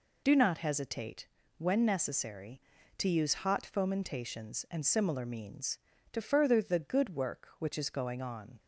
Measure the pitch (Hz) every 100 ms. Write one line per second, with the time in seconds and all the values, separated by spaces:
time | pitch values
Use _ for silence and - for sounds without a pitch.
0 | _ _ 262 285 214 165 160 147 139 -
1 | 110 - - _ _ _ 165 208 233 185
2 | - - 113 101 101 135 _ _ _ -
3 | 190 170 151 - 190 202 - 208 190 196
4 | 185 131 120 117 107 113 - 165 147 226
5 | 196 131 120 117 104 - 127 - _ _
6 | _ 226 - 285 285 233 214 175 151 269
7 | 233 147 131 78 - - 156 - 143 -
8 | 127 123 131 113 107 120